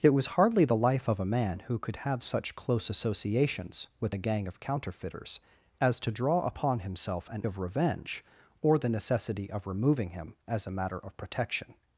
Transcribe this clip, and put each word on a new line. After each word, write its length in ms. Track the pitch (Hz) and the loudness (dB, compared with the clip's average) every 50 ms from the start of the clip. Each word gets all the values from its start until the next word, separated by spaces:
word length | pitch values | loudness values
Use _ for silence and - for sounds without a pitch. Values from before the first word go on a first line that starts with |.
It 140 | - 151 139 | 8 8 6
was 120 | 139 135 | 6 2
hardly 380 | - - - 190 233 226 208 165 | 2 4 4 4 6 6 4 6
the 100 | 123 117 | 6 6
life 320 | 110 113 123 135 127 - | 4 4 4 4 4 2
of 120 | - 110 95 | 0 0 2
a 60 | 95 | 2
man 340 | 95 113 123 117 98 87 92 - | 0 2 2 2 0 -2 -4 -4
who 100 | - 123 | -4 -4
could 200 | 110 - - 104 | -2 -2 -6 -8
have 260 | - - 139 139 120 - | -4 -4 -4 -2 -2 -2
such 320 | - - 113 - - - | -2 -2 -2 -4 -4 -10
close 340 | - - - 123 113 - - | -6 -2 0 0 0 0 -2
associations 960 | 104 - - 113 101 - - 104 104 120 143 143 - - 90 87 - - - _ _ _ | -4 -2 0 0 -2 0 -2 0 2 2 2 2 0 -6 -8 -8 -10 -10 -12 _ _ _
with 160 | 117 104 | -2 -2
a 40 | - | -2
gang 300 | 98 92 113 107 107 98 | -2 0 0 0 0 -2
of 140 | 92 - - | -4 -8 -8
counterfeiters 800 | - - 139 139 - - 87 - - 87 - - - - - - _ _ _ _ _ _ _ _ | -4 -4 -4 -2 -4 -6 -8 -6 -8 -8 -8 -8 -10 -10 -12 -12 _ _ _ _ _ _ _ _
as 180 | 135 127 120 - | 2 2 2 2
to 120 | - 120 | -2 -4
draw 340 | 107 117 123 139 165 180 - | -2 0 0 2 2 2 0
upon 340 | 123 - - - 143 127 117 | -2 -4 0 0 0 0 0
himself 480 | 90 98 92 - - - 92 87 - - | -2 -4 -4 -2 -2 -2 -4 -6 -6 -8
an 100 | 110 104 95 | -8 -4 -4
of 140 | 110 92 95 | -4 -2 -2
revenge 680 | 92 90 98 131 170 160 98 - - - - - _ _ - - - _ _ _ - | -6 -2 0 0 0 0 0 -2 -6 -10 -10 -10 _ _ -20 -20 -20 _ _ _ 2
or 160 | 156 151 - | 4 4 4
the 100 | - 120 | 2 0
necessity 600 | 113 101 - - 127 113 - - 104 98 98 92 | 0 0 0 0 0 0 0 -2 -4 -4 -4 -4
of 160 | 95 101 - | -6 -6 -4
removing 440 | 95 92 98 120 143 151 135 104 85 | -4 -4 2 2 4 4 2 0 -4
him 220 | 87 87 80 82 - _ _ | -6 -10 -10 -12 -14 _ _
as 180 | - 117 107 - | -4 -2 -2 -2
a 60 | - | -4
matter 260 | 95 95 95 92 92 | -4 -2 -2 -2 -4
of 180 | - - 95 - | -6 -8 -10 -12
protection. 580 | - 107 - - - 117 - - - - - - _ _ _ _ | -12 -12 -6 -4 -4 -2 -2 -4 -6 -6 -10 -20 _ _ _ _